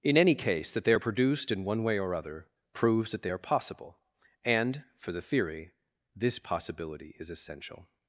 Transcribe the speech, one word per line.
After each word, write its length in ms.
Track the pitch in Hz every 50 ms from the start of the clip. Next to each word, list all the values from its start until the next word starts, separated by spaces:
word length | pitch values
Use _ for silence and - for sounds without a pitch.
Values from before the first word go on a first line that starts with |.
| -
In 140 | - 143
any 160 | 156 180 180 147
case, 380 | - - 117 90 78 78 -
that 120 | - 110 -
they 100 | 117
are 80 | 113
produced 540 | 107 - 120 104 123 127 135 147 147 - -
in 140 | 113 95 95
one 180 | 98 107 113 113
way 140 | 113 107
or 160 | 101 95 92 90
other 340 | 82 78 76 78 80 80 _ _ _ _ _
proves 400 | _ - - 117 113 113 113 -
that 120 | - 104 -
they 80 | 92
are 80 | 90
possible, 600 | 92 - - 151 135 - - 92 - - 67 - _ _ _ _ _ _ _ _ _ _
and, 400 | 120 117 113 117 123 131 147 - _ _
for 160 | _ - - 85
the 80 | 87
theory, 500 | - - 147 131 98 80 78 80 80 82 _ _ _ _ _ _ _ _ _
this 240 | 95 113 123 -
possibility 760 | - - - 87 82 - - 82 - 82 78 76 76 76 76 -
is 120 | - 80 82
essential. 580 | 85 - - - 73 71 - - - - - _ _ _ _